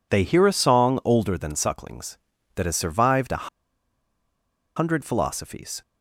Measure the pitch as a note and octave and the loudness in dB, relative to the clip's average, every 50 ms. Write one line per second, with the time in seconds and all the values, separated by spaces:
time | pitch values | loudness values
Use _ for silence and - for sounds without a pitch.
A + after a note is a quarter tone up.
0 | _ _ - G2+ F#2 - - F3 F#3+ G3+ F#3+ - - D3 B2+ B2 B2 B2+ C3 A#2+ | _ _ 2 2 2 4 4 4 4 4 2 2 2 4 6 6 4 2 0 0
1 | _ A2+ A#2+ A#2 G2+ G2+ F2+ E2 - D2+ D2+ - - - - - - - - - | _ 2 2 2 2 0 -4 -4 -4 -6 -6 -4 -4 -4 -4 -6 -12 -16 -14 -14
2 | - - - _ _ _ _ _ _ _ _ - F2+ E2+ D#2+ - - E2 D2+ A2+ | -14 -16 -16 _ _ _ _ _ _ _ _ -4 -4 -2 -2 -2 -4 -2 0 2
3 | A#2 C3 C3+ C3 B2+ - E2 D2+ - - _ _ _ _ _ _ _ _ _ _ | 2 4 2 0 -2 -4 -6 -6 -6 -12 _ _ _ _ _ _ _ _ _ _
4 | _ _ _ _ _ _ _ _ _ _ _ _ _ _ _ - D#3+ E3 E3 D3+ | _ _ _ _ _ _ _ _ _ _ _ _ _ _ _ -4 -2 0 0 -2
5 | C3 - C3 G#2+ D2+ C2+ - - D#2 - - - - - - - _ _ _ _ | -2 -2 0 0 0 -2 -4 -8 -12 -12 -16 -16 -14 -14 -14 -14 _ _ _ _